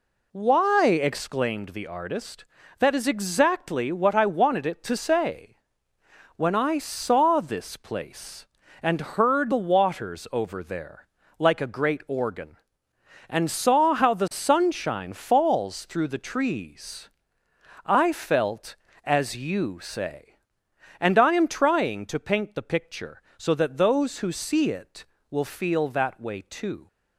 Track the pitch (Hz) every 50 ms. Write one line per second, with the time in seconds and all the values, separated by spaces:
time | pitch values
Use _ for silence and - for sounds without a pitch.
0 | _ _ _ _ _ _ _ 190 208 233 262 320 381 403 403 415 359 247 175 156
1 | 143 143 - - - - - 131 127 117 110 107 101 92 92 107 98 85 87 87
2 | 87 92 151 220 - - - - - _ _ _ - - - _ 247 277 262 277
3 | 220 269 247 208 202 185 175 170 285 330 370 359 - - 170 131 120 127 165 180
4 | 180 202 196 220 220 208 160 160 233 294 269 170 135 156 - _ - - 247 220
5 | - - 320 349 330 - 80 - - _ _ _ _ _ _ _ _ _ _ _
6 | _ _ _ - - _ _ - 156 170 190 214 247 294 320 294 - - - -
7 | - - 240 254 302 330 339 302 180 135 117 92 - - - - _ - 110 98
8 | 76 71 - - - - - - - _ _ _ _ _ - - - 165 165 151
9 | 156 - - 202 220 247 269 285 285 233 269 240 190 170 180 190 196 185 160 -
10 | 113 92 87 85 - - - 120 110 95 98 92 87 - 95 87 78 - - -
11 | _ _ _ _ _ _ _ _ 156 165 165 - 143 123 98 113 147 151 151 143
12 | - - 139 127 127 113 92 92 80 78 76 _ _ _ _ _ _ _ _ _
13 | _ _ - - - _ - 165 165 151 - - - 247 254 294 311 330 302 220
14 | 262 247 233 175 196 180 - - - - 285 339 359 359 311 - - 151 117 98
15 | 92 90 101 - - - 247 269 320 330 247 135 101 95 - - - _ - 170
16 | 156 143 131 127 - - - 247 269 254 165 110 87 76 - - - - - -
17 | - _ _ _ _ _ _ _ _ _ _ _ _ - - - _ - 196 247
18 | 320 349 311 - - - 165 127 110 101 113 113 - - - _ _ _ _ _
19 | _ 143 147 143 143 120 - 120 131 156 190 202 160 107 90 85 - - - 113
20 | 98 82 73 71 - _ _ _ _ _ _ _ _ _ _ _ _ - - _
21 | 170 180 190 214 240 302 339 349 330 - - - 285 294 339 330 226 131 104 101
22 | 104 - - 147 _ - 202 214 208 202 _ 147 - - 165 165 _ _ - -
23 | 92 76 78 - _ _ _ _ - 170 160 143 160 139 131 135 180 208 262 285
24 | 285 254 - - - 180 160 - - - 294 311 302 190 107 90 92 _ _ -
25 | - _ _ _ _ _ 147 143 143 - - - 185 175 170 160 151 139 123 139
26 | 131 127 - _ 117 113 104 98 - _ - - - 202 135 80 - _ _ _
27 | _ _ _